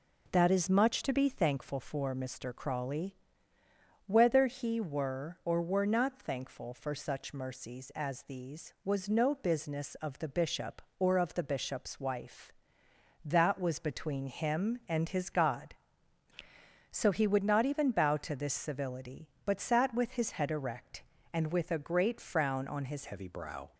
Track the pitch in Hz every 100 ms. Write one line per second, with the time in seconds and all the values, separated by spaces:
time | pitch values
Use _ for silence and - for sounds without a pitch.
0 | _ _ _ 180 175 185 175 190 226 -
1 | - 262 277 - 160 139 - 135 - 147
2 | 135 131 131 - 131 120 147 127 127 147
3 | 190 _ _ _ _ _ _ _ _ _
4 | - 214 240 262 262 - 233 226 180 143
5 | 135 131 151 175 - 170 170 196 202 220
6 | 262 - - 127 131 - 123 127 147 147
7 | - 135 - 139 131 127 - 127 131 156
8 | 143 131 - 131 127 156 - _ 196 202
9 | 196 214 254 294 180 156 147 143 143 -
10 | 156 - 156 175 165 - 117 - - _
11 | 185 185 170 - 147 139 - 131 - -
12 | 135 127 127 - - - _ _ _ _
13 | _ _ 147 165 175 202 180 156 151 -
14 | 156 139 135 - 156 160 208 240 - 160
15 | 160 185 180 - 156 123 143 - _ _
16 | _ _ _ - - - - - _ -
17 | 214 185 214 202 202 208 254 285 285 202
18 | 151 151 - 135 143 - - 135 135 127
19 | 127 139 160 _ - 196 - 240 262 226
20 | 240 - 233 - 143 151 131 117 _ -
21 | - _ _ 165 156 175 165 160 147 175
22 | 196 233 - 165 143 135 135 143 131 143
23 | - 92 92 90 78 73 69